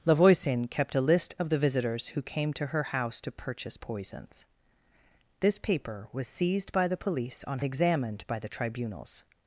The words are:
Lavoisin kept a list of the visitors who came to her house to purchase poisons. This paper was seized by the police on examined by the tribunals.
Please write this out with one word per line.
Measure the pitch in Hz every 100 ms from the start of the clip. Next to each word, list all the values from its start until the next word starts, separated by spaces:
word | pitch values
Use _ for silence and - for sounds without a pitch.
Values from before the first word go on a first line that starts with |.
| -
Lavoisin | 151 190 180 143 123 120
kept | - 139
a | 135
list | 131 175 - -
of | 160
the | 151
visitors | 143 127 117 117 -
who | 147
came | - 151 151
to | 143 143
her | 156
house | 143 135 120 -
to | -
purchase | - - 120 -
poisons. | - - 107 95 - - - - _ _ _ _ _ _ _ _ _
This | 196 -
paper | - 170 - 104 107
was | 131 131
seized | - 175 196 -
by | 190 180
the |
police | 180 208 151 120 -
on | - 135
examined | 139 131 170 160 120 107 -
by | 113
the | 107
tribunals. | - 117 117 117 87 - - _ _